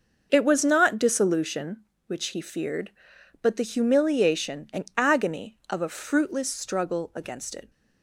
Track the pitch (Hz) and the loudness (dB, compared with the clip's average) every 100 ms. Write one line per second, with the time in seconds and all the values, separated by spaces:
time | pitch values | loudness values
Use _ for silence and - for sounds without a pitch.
0 | _ _ _ 285 254 285 285 302 349 220 | _ _ _ 4 6 4 4 4 4 4
1 | 240 - 190 165 156 151 151 220 _ _ | 0 4 2 2 -2 -6 -8 -10 _ _
2 | _ 170 - 170 151 170 151 156 202 _ | _ -8 -6 -8 -8 -8 -6 -6 -8 _
3 | - - - _ 233 226 226 247 233 269 | -20 -20 -20 _ -2 -2 -4 0 4 4
4 | 311 277 175 160 - 143 - - - - | 4 4 2 2 -4 -10 -10 -10 -4 0
5 | 262 302 196 160 214 _ - 175 165 - | 2 2 0 -4 -12 _ -8 -4 -4 -8
6 | - 294 302 262 262 - - 190 175 170 | 0 0 0 -2 -4 -8 -6 -4 -2 -4
7 | 165 - 165 127 - - - _ _ _ | -6 -10 -12 -12 -12 -12 -16 _ _ _